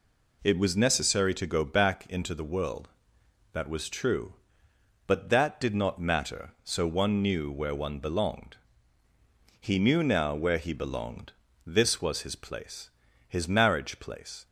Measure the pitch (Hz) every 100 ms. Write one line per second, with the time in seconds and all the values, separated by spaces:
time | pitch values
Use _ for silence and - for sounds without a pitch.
0 | _ _ _ _ 101 90 98 90 127 -
1 | - 104 95 90 87 82 73 101 98 92
2 | - 90 87 82 76 90 80 53 - _
3 | _ _ _ _ _ 82 73 78 - -
4 | 127 82 57 - _ _ _ _ _ _
5 | - 95 92 117 147 - 123 101 98 87
6 | 85 80 - - 76 _ - - 85 85
7 | 101 101 98 90 73 71 73 71 73 71
8 | 78 85 95 - - - _ _ _ _
9 | _ _ _ _ _ _ - 98 107 165
10 | 151 92 76 73 85 82 82 71 71 65
11 | 58 - - _ _ _ - 87 120 -
12 | 82 73 67 - - 57 - - - _
13 | _ _ _ 92 82 104 113 78 65 -
14 | - - - - -